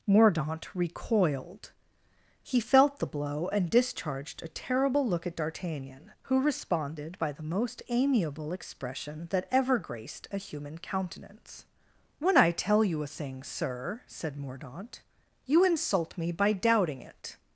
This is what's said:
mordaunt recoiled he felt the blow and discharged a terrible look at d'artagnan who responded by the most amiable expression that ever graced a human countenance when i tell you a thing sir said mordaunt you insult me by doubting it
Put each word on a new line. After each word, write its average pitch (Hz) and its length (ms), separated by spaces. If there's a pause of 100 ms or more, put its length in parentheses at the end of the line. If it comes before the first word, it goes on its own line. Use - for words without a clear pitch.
mordaunt 160 640
recoiled 175 1000 (680)
he - 180
felt 269 380
the - 80
blow 147 440
and 180 200
discharged 156 720
a - 140
terrible 269 520
look 180 200
at 170 80
d'artagnan 151 800 (100)
who 262 180
responded 160 800
by 151 120
the 143 120
most 180 440
amiable 185 640
expression 151 760
that 185 220
ever 254 260
graced 127 540
a 202 80
human 147 400
countenance - 880 (500)
when 359 180
i 175 140
tell 208 340
you 160 200
a 143 40
thing 131 360
sir 139 640
said 143 300
mordaunt 135 680 (420)
you 311 180
insult 294 540
me 170 140
by 202 200
doubting 185 520
it - 340 (180)